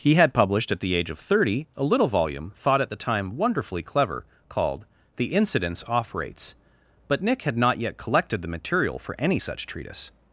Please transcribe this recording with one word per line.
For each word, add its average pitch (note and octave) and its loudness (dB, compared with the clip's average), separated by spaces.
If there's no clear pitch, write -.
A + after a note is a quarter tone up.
He D3 6
had D#3+ 6
published G2+ 4
at F#2+ 0
the F#2 0
age E2+ 0
of D#2 -8
thirty D#3 2
a C#3 -2
little G3 2
volume, E2 0
thought C3+ 0
at B2 -4
the G#2+ -8
time G2+ -4
wonderfully D3+ -2
clever, F#2 -2
called D2+ -2
The C3 -2
Incidence F2+ 0
off A#2 -4
Rates; C#2 -8
but C#3+ -2
Nick A#3+ -2
had B2 -2
not A#2+ 2
yet A2 -6
collected A#2 0
the E2+ -6
material E2+ -2
for - -10
any E3 0
such - -4
treatise. - -10